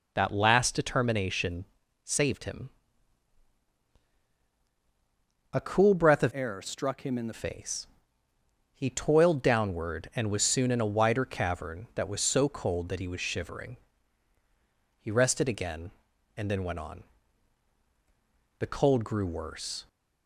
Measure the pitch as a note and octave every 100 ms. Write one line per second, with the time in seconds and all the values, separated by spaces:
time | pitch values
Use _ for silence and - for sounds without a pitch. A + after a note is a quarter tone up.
0 | _ - F#2+ G2+ A2 A#2+ - - - C#3
1 | A#2+ A2 F#2 - F#2 F2 G2 _ _ _
2 | - - C#3+ - - - C3 _ _ _
3 | _ _ _ _ _ _ _ _ _ _
4 | _ _ _ _ _ _ _ _ _ _
5 | _ _ _ _ _ C3+ - - G3+ F#3
6 | E3 D3 C3+ C#3 B2+ F#2+ - - C#3 B2+
7 | C#3+ A#2+ A#2 - - - - - - _
8 | _ _ _ _ _ _ _ _ C3 -
9 | - D#3 F3 D3 C3 A2+ G2+ E2 E2 D#2+
10 | - - G#2+ G2+ - - B2+ A#2+ G#2+ G#2
11 | A2 A#2+ B2+ - F#2 F2 D#2+ E2 A2 -
12 | F#2+ G#2 - C3+ C#3+ - G#2+ F2 F2 F#2
13 | F2+ F2 - - E2+ - - B2 _ _
14 | _ _ _ _ _ _ _ _ _ _
15 | - G#2 B2+ - C3+ G#2 F2 D#2+ F2+ -
16 | _ _ _ - G#2 G2 F2+ E2+ D2+ D2
17 | - _ _ _ _ _ _ _ _ _
18 | _ _ _ _ _ _ - - C#3+ C3
19 | G#2+ A2 F#2+ E2 D#2 - - - - _
20 | _ _